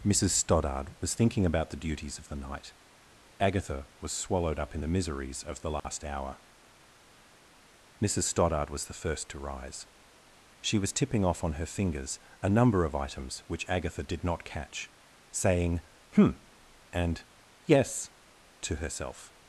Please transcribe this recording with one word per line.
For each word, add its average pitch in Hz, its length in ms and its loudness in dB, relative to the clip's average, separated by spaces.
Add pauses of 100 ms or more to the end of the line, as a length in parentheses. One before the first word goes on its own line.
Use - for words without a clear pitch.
Missus 101 300 4
Stoddard 71 640 2
was - 140 -4
thinking 113 320 4
about 80 240 2
the 73 80 -8
duties 73 400 -6
of - 100 -18
the 76 80 -8
night, 69 380 -10 (680)
Agatha 90 480 0 (120)
was 78 120 -8
swallowed 85 460 0
up 73 160 -6
in 78 80 -6
the 76 80 -4
miseries 78 560 -2
of 76 180 -10
the 80 120 -4
last 73 320 -6
hour. 69 360 -6 (1600)
Missus 101 240 2
Stoddard 80 460 2
was 71 160 -8
the - 80 -16
first - 360 -6
to 71 100 -12
rise. 67 460 -10 (760)
She - 180 0
was 98 140 0
tipping 117 320 2
off 87 180 2
on 82 120 0
her 78 120 -4
fingers 73 540 -4 (220)
a 95 80 2
number 101 360 6
of 73 100 -2
items 69 520 -6
which 85 200 -6
Agatha 90 360 -2
did 80 200 -6
not 87 220 -2
catch, - 460 -10 (400)
saying 87 500 2 (320)
"Hm!" - 300 6 (500)
and 85 300 0 (420)
"Yes!" - 460 4 (520)
to 78 140 -4
herself. 71 560 -8 (160)